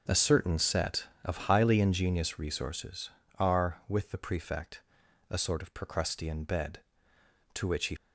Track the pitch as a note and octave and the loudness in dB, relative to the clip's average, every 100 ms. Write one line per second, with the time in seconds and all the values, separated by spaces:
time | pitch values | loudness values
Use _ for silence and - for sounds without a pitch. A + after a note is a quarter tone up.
0 | - G2 - D3 F#2 D#2+ - F#2 F2 - | 2 0 6 4 4 0 2 0 0 -4
1 | - _ - G2+ - G2+ A#2 G#2+ G2 F2+ | -10 _ -8 -6 4 6 6 6 4 2
2 | F#2 F2 D#2+ - D2+ - C2 - - F2+ | 0 0 -2 -6 -8 -6 -6 -8 -12 -14
3 | - _ _ - F#2+ F2+ F2 - - G2+ | -16 _ _ 0 2 4 2 -4 -4 -4
4 | - - - F2 - D#2 E2 - _ _ | -2 -10 -4 -4 -4 -8 -8 -16 _ _
5 | _ _ _ F2 - E2 E2 - - - | _ _ _ -4 -2 -2 -4 -10 -4 -2
6 | D#2+ - D#2+ D#2 D#2 F2 D2+ - _ _ | -4 -4 -4 -4 -2 -2 -2 -8 _ _
7 | _ _ _ _ _ - F#2+ D#2 - D#2 | _ _ _ _ _ -6 -2 0 -2 -6
8 | _ | _